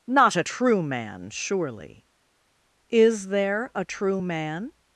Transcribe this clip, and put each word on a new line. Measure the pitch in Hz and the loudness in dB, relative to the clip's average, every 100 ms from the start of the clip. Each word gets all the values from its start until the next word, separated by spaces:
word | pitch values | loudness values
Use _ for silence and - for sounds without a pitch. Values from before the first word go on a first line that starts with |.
| - | 2
Not | 269 233 | 4 6
a | 180 | 4
true | 151 - 247 208 | -2 0 2 2
man, | 151 127 107 95 90 | 0 -4 -6 -12 -12
surely." | - - 196 151 107 71 107 _ _ _ _ _ _ _ _ _ | -10 -4 -4 -4 -8 -16 -20 _ _ _ _ _ _ _ _ _
"Is | 233 226 220 190 | 4 6 4 -2
there | 202 196 208 254 | 0 0 -2 -4
a | - | -6
true | - - 196 190 | -6 -2 -2 -2
man?" | 180 165 156 160 247 _ _ | -2 -4 -4 -6 -10 _ _